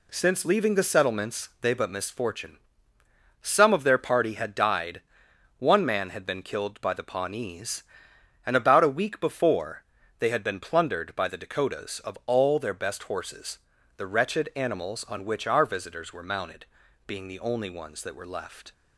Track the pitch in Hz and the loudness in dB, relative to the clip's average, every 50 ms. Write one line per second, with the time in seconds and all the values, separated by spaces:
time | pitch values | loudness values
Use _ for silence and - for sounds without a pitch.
0 | _ _ - - - 180 185 185 - 151 190 220 202 220 208 185 180 - - 160 | _ _ -6 2 2 2 2 2 0 2 2 2 2 2 2 2 0 4 6 6
1 | 143 127 110 104 104 117 - - - - _ _ - 120 123 107 110 92 95 101 | 6 6 2 0 -4 -4 -6 -10 -10 -12 _ _ 0 0 2 2 0 -2 -2 -6
2 | - - - - 123 113 101 - - 80 78 _ _ _ _ _ _ _ _ _ | -6 -6 -4 -2 -4 -2 -2 -6 -14 -14 -18 _ _ _ _ _ _ _ _ _
3 | _ _ _ _ _ _ _ _ - - - - 208 220 208 160 131 139 131 127 | _ _ _ _ _ _ _ _ -6 -2 6 6 8 8 8 4 6 6 4 4
4 | - - 127 123 117 113 107 101 113 107 101 - 104 107 101 87 85 85 85 - | 4 2 2 2 2 0 -4 -6 -8 -6 0 2 2 2 2 0 -2 -6 -10 -14
5 | _ _ _ _ _ _ _ _ _ _ _ _ 127 143 185 208 185 127 107 101 | _ _ _ _ _ _ _ _ _ _ _ _ 4 4 4 6 4 2 0 -2
6 | 98 92 90 110 95 98 92 95 90 - - 104 101 104 101 - - 95 92 - | -2 -4 -8 -8 -6 -6 -6 -6 -8 -6 -4 -4 -4 -4 -6 -4 -4 -4 -4 -4
7 | 90 - - 95 92 90 101 113 120 95 85 85 110 - - - _ _ - - | -8 -8 -6 -6 -6 -4 -6 -8 -8 -8 -10 -10 -8 -8 -8 -8 _ _ -20 -20
8 | - - _ _ _ _ _ _ _ 120 123 127 110 127 135 160 165 147 131 151 | -20 -20 _ _ _ _ _ _ _ 2 2 4 6 8 8 8 8 6 2 0
9 | 202 208 - - - 151 - - 175 165 131 87 78 73 - - _ _ _ _ | -4 -4 -4 -4 -4 -4 0 2 4 4 4 2 0 -6 -12 -16 _ _ _ _
10 | _ _ _ _ 120 113 120 113 98 107 98 92 - - - 165 170 139 98 82 | _ _ _ _ -2 -2 -2 -2 -4 -4 -6 -6 -8 2 2 2 2 2 -2 -6
11 | 80 - - - 95 90 90 87 - _ - 147 143 117 82 76 - - - - | -6 -8 -4 -2 -2 -2 -4 -8 -12 _ -2 -2 -2 -2 -2 -8 -10 -10 -12 -8
12 | - 110 98 - _ - 123 127 135 143 147 151 131 107 95 90 98 98 - - | -10 -10 -12 -10 _ 2 4 4 4 4 2 0 -2 -4 -4 -2 -4 -6 -4 -6
13 | - - 104 92 85 - - - - - - _ _ _ _ _ _ _ _ - | -8 -6 -6 -6 -6 -8 -16 -12 -12 -12 -14 _ _ _ _ _ _ _ _ -10
14 | 101 92 98 110 127 - - 160 151 - _ - 131 120 107 90 87 92 110 117 | -8 0 2 2 2 2 0 -4 -4 -4 _ -4 -4 -2 -2 -4 -6 -8 -8 -10
15 | - - 113 98 98 104 110 101 - 113 117 147 156 120 101 92 - 87 82 85 | -10 -10 -10 -8 -4 -4 -4 -4 0 2 4 4 4 2 0 -6 -6 -8 -12 -12
16 | 82 - - 87 85 90 101 98 90 80 - - - _ _ _ _ _ _ _ | -12 -12 -14 -14 -8 -6 -6 -6 -6 -8 -12 -18 -20 _ _ _ _ _ _ _
17 | _ - 104 98 95 92 95 92 - 117 120 117 107 95 87 85 80 76 76 - | _ -10 -10 -10 -8 -10 -12 -6 -4 -4 -2 -2 -4 -6 -8 -10 -12 -12 -14 -12
18 | - 92 71 87 92 90 90 85 80 - - - - - _ _ _ _ _ | -12 -12 -12 -12 -14 -10 -10 -10 -10 -12 -18 -20 -20 -20 _ _ _ _ _